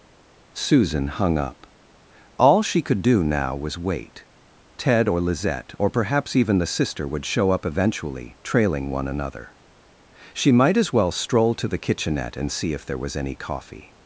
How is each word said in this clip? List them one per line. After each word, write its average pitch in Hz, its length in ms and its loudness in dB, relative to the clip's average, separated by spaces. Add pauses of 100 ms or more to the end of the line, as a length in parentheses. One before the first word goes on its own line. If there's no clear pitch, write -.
(540)
Susan 78 540 2
hung 82 300 0
up. 67 280 -6 (720)
All 151 240 6
she 180 200 0
could 107 200 -2
do 113 220 4
now 71 320 0
was 76 220 -8
wait. 85 480 -8 (500)
Ted 113 320 2
or 87 120 2
Lizette 87 580 -2
or 101 120 2
perhaps 127 460 -2
even 107 220 4
the 87 80 2
Sister 82 420 -4
would 71 160 -4
show 95 280 0
up 92 120 -2
eventually, 73 800 -4
trailing 78 460 0
one 67 180 -4
another. 67 480 -8 (800)
She - 180 2
might 135 240 6
as 233 160 2
well 98 200 2
stroll 117 420 0
to - 140 -4
the 92 100 -2
kitchenette 71 580 -2
and 71 160 -4
see 78 220 -4
if 69 100 -8
there 69 140 -6
was 69 180 -6
any 69 200 -4
coffee. - 580 -10 (120)